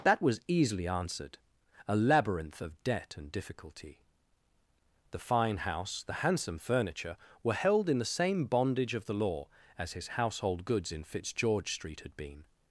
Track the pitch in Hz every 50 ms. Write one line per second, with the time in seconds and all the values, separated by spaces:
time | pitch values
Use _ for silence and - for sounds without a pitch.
0 | - 190 214 - 185 139 110 - _ - 175 175 151 113 107 90 87 90 90 90
1 | 90 85 - - 73 - - _ _ _ _ _ _ _ _ - - - 104 107
2 | 110 127 151 151 113 107 95 82 80 78 - - 120 98 80 _ _ 127 120 87
3 | - _ - - 73 73 - 101 - - - - - 82 - - - 76 69 _
4 | _ _ _ _ _ _ _ _ _ _ _ _ _ _ _ _ _ _ _ _
5 | _ _ - - - - 123 117 113 113 104 90 - 98 82 82 92 - - -
6 | - - 80 - - 160 185 160 - - 82 80 - - 120 127 110 90 80 -
7 | - 85 87 _ - - - - - 117 107 - - 185 208 214 208 175 139 123
8 | 113 - - - 175 185 196 185 143 104 127 123 127 135 127 127 131 113 123 110
9 | 104 - 104 104 107 98 82 73 71 _ - - - - - - 87 - - 90
10 | 85 - - - 117 113 - - - 98 90 85 87 - 120 104 85 - 82 78
11 | 78 - - 101 - - - - - 113 107 101 - - - - - 82 76 -
12 | - - - - 76 71 71 73 78 _ _ _ _ _